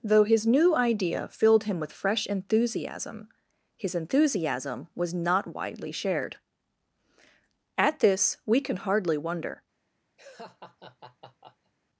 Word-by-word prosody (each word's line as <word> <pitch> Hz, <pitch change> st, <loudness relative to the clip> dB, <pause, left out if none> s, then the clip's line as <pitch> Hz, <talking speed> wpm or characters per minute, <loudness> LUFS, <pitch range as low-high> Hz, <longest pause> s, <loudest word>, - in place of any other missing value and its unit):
Though 215 Hz, -1 st, +6 dB
his 225 Hz, +1 st, +2 dB
new 315 Hz, +8 st, +5 dB
idea 220 Hz, -, 0 dB
filled 220 Hz, -1 st, +4 dB
him 200 Hz, -5 st, -3 dB
with 155 Hz, -1 st, -7 dB
fresh 205 Hz, +3 st, -1 dB
enthusiasm, 220 Hz, +4 st, -2 dB, 0.5 s
his 190 Hz, -4 st, -4 dB
enthusiasm 165 Hz, -, 0 dB
was 175 Hz, 0 st, -3 dB
not 180 Hz, +3 st, 0 dB
widely -, -, -8 dB
shared. -, -, -3 dB, 1.4 s
At 310 Hz, +1 st, +2 dB
this 195 Hz, 0 st, +4 dB
we 235 Hz, +5 st, +3 dB
can 255 Hz, -, -4 dB
hardly 190 Hz, -5 st, 0 dB
wonder. 165 Hz, +2 st, -6 dB
205 Hz, 105 wpm, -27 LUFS, 175-225 Hz, 1.4 s, Though